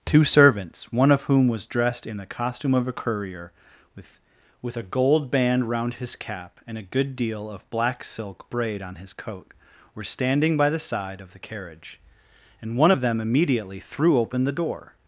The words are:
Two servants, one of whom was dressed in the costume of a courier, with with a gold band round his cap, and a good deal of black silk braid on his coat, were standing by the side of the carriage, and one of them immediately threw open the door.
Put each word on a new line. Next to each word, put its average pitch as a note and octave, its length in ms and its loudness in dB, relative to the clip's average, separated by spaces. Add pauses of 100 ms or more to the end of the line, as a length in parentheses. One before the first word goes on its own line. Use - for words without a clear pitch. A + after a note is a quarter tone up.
Two D3+ 180 6
servants, B2 680 4
one C3 200 4
of C#3 120 2
whom C3+ 240 4
was A2+ 200 -2
dressed A#2+ 380 -2
in G#2+ 120 -8
the G2 80 -10
costume B2 480 -4
of B2 140 2
a B2+ 60 -6
courier, F#2+ 580 -6 (440)
with F#2+ 120 -16 (560)
with A#2+ 120 -6
a A#2 80 -6
gold C3 460 2
band B2+ 400 2
round A#2 260 -2
his - 200 -8
cap, F2+ 380 -12 (120)
and A2+ 100 -10
a G#2+ 80 -8
good C3+ 320 -2
deal A2 320 -4
of G#2 220 -12
black A#2 340 -2
silk - 460 -12
braid A2 320 -4
on F#2 140 -12
his F#2 180 -16
coat, - 400 -12 (400)
were G#2+ 100 -10
standing C#3+ 540 0
by D3 140 2
the D#3 80 -4
side G2 420 -6
of F2+ 120 -18
the F#2+ 60 -20
carriage, F2+ 600 -14 (640)
and A2+ 140 -4
one D#3 140 6
of E3+ 120 4
them A#2 180 0
immediately A2 640 0
threw D3+ 380 2
open B2+ 260 0
the C#3 80 -2
door. C3 420 -6 (120)